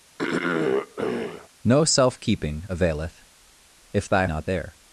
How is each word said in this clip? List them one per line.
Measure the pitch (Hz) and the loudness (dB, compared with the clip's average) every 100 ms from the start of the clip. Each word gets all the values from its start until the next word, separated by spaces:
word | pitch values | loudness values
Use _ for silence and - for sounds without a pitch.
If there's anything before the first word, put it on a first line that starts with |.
| _ - - - 87 85 73 67 - - - 60 - 85 - _ | _ -6 -4 -2 -2 0 0 0 -2 -6 -4 -4 -6 -10 -20 _
No | 101 135 | 4 4
self | 160 - 127 - | 4 4 2 2
keeping | - 101 78 76 87 | -2 -2 -2 -6 -6
availeth, | 85 87 76 82 - - _ - _ _ _ - | 0 0 0 -6 -10 -20 _ -20 _ _ _ -4
if | 104 - | -4 0
Thy | 98 | 2
not | 90 78 | 2 -2
there. | 78 92 - - _ | -2 -4 -4 -16 _